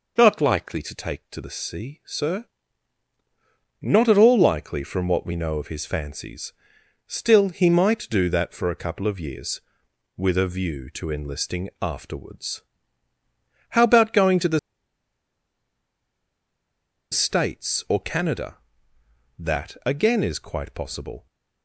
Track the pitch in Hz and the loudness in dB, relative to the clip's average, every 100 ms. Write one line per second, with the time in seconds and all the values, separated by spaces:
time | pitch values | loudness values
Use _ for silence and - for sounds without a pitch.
0 | _ - 233 - 139 92 - 80 - - | _ 6 6 6 2 2 -2 -8 -8 -8
1 | 85 76 _ - - - - 85 123 151 | -8 -8 _ -14 -12 -12 -10 -10 -10 -14
2 | - - 147 190 240 _ _ _ _ _ | -12 -6 -4 -4 -10 _ _ _ _ _
3 | _ _ _ _ _ _ _ _ 110 190 | _ _ _ _ _ _ _ _ 0 2
4 | 233 202 226 247 131 78 - 76 69 95 | 4 6 6 8 4 2 -4 -8 -4 -2
5 | 90 87 90 85 80 76 71 78 - 85 | 0 0 0 -4 -2 -4 -4 -10 -4 -4
6 | 73 - 55 57 - _ _ _ _ _ | -4 -10 -14 -14 -16 _ _ _ _ _
7 | _ - - 214 196 165 175 170 196 226 | _ -6 6 6 6 2 4 6 4 0
8 | - 107 90 87 85 - 90 82 87 85 | -2 0 2 0 -2 -4 -4 -2 -6 -4
9 | 101 95 76 64 - - _ _ _ _ | -4 -4 -8 -8 -10 -10 _ _ _ _
10 | _ - 92 90 95 90 92 71 65 - | _ -2 0 2 0 -2 -4 -4 -10 -8
11 | 82 76 71 69 - 90 92 _ 85 71 | -6 -4 -6 -8 -6 -6 -6 _ -6 -6
12 | - 71 - - - - _ _ _ _ | -10 -12 -12 -14 -12 -12 _ _ _ _
13 | _ _ _ _ _ _ _ 233 233 233 | _ _ _ _ _ _ _ 2 6 6
14 | 220 208 190 185 170 156 _ _ _ _ | 6 2 4 2 2 -2 _ _ _ _
15 | _ _ _ _ _ _ _ _ _ _ | _ _ _ _ _ _ _ _ _ _
16 | _ _ _ _ _ _ _ _ _ _ | _ _ _ _ _ _ _ _ _ _
17 | _ - - 185 120 - - - - 101 | _ -6 -2 0 -2 -6 -8 -8 -2 -2
18 | - 160 175 90 57 - _ _ _ _ | -2 -4 -2 -4 -8 -14 _ _ _ _
19 | _ _ _ - 80 76 - - - 143 | _ _ _ -8 -4 -2 -4 -8 -6 0
20 | 214 240 107 76 - 76 69 - 71 - | 0 2 -2 -4 -8 -8 -8 -10 -10 -10
21 | 67 - _ _ _ _ | -12 -14 _ _ _ _